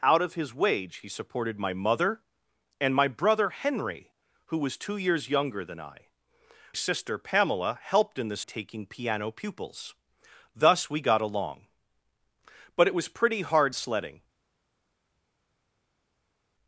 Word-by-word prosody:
Out 165 Hz, -, +7 dB
of 180 Hz, -2 st, -2 dB
his 155 Hz, -8 st, -5 dB
wage 95 Hz, -7 st, +1 dB
he -, -, -15 dB
supported 115 Hz, +2 st, -5 dB
my 95 Hz, -2 st, -2 dB
mother 120 Hz, -, +1 dB, 0.6 s
and 135 Hz, -1 st, +2 dB
my 140 Hz, 0 st, +6 dB
brother 200 Hz, -, +2 dB
Henry, 285 Hz, +8 st, -4 dB, 0.4 s
who 160 Hz, -, -2 dB
was 140 Hz, -4 st, -2 dB
two 205 Hz, 0 st, -6 dB
years 175 Hz, -8 st, 0 dB
younger 140 Hz, -8 st, 0 dB
than -, -, -12 dB
I. -, -, -15 dB, 0.7 s
Sister -, -, -2 dB
Pamela -, -, +1 dB
helped 200 Hz, -7 st, +2 dB
in 120 Hz, -, -2 dB
this 105 Hz, -1 st, -5 dB
taking 110 Hz, -1 st, -8 dB
piano 110 Hz, -3 st, -3 dB
pupils. 205 Hz, -, -10 dB, 0.6 s
Thus 180 Hz, -3 st, +6 dB
we 150 Hz, +1 st, -2 dB
got 110 Hz, -7 st, +4 dB
along, 105 Hz, -2 st, -4 dB, 1.1 s
but 175 Hz, -, +7 dB
it -, -, -2 dB
was 170 Hz, -, -1 dB
pretty 225 Hz, -4 st, +1 dB
hard 150 Hz, -6 st, +3 dB
sledding. -, -, -4 dB
140 Hz, 135 wpm, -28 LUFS, 110-180 Hz, 1.1 s, Out